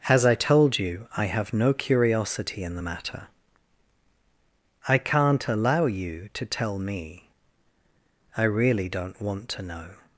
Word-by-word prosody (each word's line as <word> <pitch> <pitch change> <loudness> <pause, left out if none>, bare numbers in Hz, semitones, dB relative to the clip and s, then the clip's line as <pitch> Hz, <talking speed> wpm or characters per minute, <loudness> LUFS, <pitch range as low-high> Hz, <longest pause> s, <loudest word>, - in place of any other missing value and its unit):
As 130 -1 +6
I 120 -1 +7
told 145 0 +5
you, 95 +3 -5
I 105 - 0
have 105 0 -3
no 120 +5 +3
curiosity 115 -6 0
in 85 0 -7
the 85 - -8
matter. 85 -1 -8 1.6
I 130 - +6
can't 145 0 +2
allow 125 +9 +2
you 95 - -5
to - - -6
tell 105 -4 -4
me; 90 -4 -9 1.1
I 110 - +1
really 110 -3 +2
don't 95 +4 -7
want 105 +2 -6
to - - -5
know!" 85 +1 -12
105 Hz, 140 wpm, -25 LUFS, 95-125 Hz, 1.6 s, I